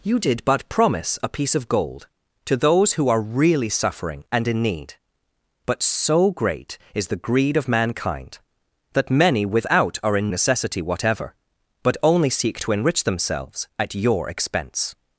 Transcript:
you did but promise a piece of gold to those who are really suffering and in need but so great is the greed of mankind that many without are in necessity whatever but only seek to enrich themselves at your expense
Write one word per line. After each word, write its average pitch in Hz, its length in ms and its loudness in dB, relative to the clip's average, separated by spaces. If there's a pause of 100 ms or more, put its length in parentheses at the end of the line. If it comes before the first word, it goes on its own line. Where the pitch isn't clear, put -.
you 226 160 0
did 131 260 0
but 131 220 0
promise 160 540 0
a - 80 -4
piece - 240 -4
of 127 140 -2
gold 73 400 -2 (380)
to 135 120 0
those 170 360 4
who 143 140 0
are 113 140 2
really 127 480 2
suffering 82 600 -4
and 117 160 0
in 113 160 0
need 85 320 -4 (720)
but - 180 -2
so 175 480 2
great 85 460 -4 (180)
is 104 120 -2
the 107 80 -2
greed 135 400 0
of 143 120 0
mankind 113 720 -2 (540)
that 135 180 0
many 135 340 4
without 113 580 0
are 104 140 2
in 104 160 0
necessity 104 540 0
whatever 87 520 -2 (500)
but 123 200 2
only 160 260 4
seek - 300 -2
to - 120 -2
enrich 110 320 0
themselves 85 640 -4 (100)
at 104 160 -4
your 101 340 0
expense - 680 -6 (220)